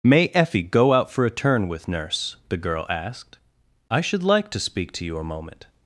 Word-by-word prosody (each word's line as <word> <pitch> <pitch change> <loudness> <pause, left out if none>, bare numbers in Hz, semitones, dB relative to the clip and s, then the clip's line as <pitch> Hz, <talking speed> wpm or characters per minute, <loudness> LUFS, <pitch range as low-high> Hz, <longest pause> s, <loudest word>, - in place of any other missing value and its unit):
"May 150 +9 +7
Effie 165 - +2
go 120 +9 +5
out 130 - +2
for 125 -2 +1
a - - -2
turn 120 -3 +1
with 80 -1 -9
Nurse?" 80 -4 -3
the 90 - -2
girl 80 -2 -4
asked. - - -7 0.5
"I 150 - +3
should 200 +2 -2
like 205 +2 +3
to - - -5
speak 90 -4 -4
to 85 - -7
you 80 -1 -6
a - - -8
moment." 80 0 -11
115 Hz, 215 wpm, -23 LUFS, -, 0.5 s, May